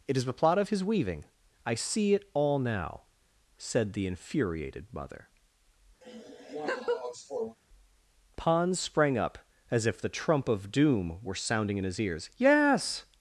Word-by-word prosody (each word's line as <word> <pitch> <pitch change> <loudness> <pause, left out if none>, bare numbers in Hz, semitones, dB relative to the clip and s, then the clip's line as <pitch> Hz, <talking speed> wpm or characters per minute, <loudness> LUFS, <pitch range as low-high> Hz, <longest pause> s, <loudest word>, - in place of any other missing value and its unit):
"It 140 - 0
is 130 - +1
the 130 - -3
plot 160 +6 +4
of 205 -1 +2
his 210 -3 0
weaving; 165 - -1 0.4
I 115 - 0
see 205 - +1
it 200 0 +1
all 145 -1 +2
now," 110 - -4 0.5
said 100 -4 -1
the 100 -1 -3
infuriated 80 -4 -4
mother. - - -13 3.1
Pons 170 +2 +2
sprang 150 -6 +2
up 105 - -2 0.3
as 115 -1 +1
if 115 - 0
the - - -3
trump 150 -6 0
of 100 -2 -1
doom 100 - +3
were 95 -6 -7
sounding 105 0 -1
in 95 - -3
his 95 -2 -5
ears. 85 -7 -3
"Yes!" 285 +1 +5
125 Hz, 140 wpm, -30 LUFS, -, 3.1 s, Yes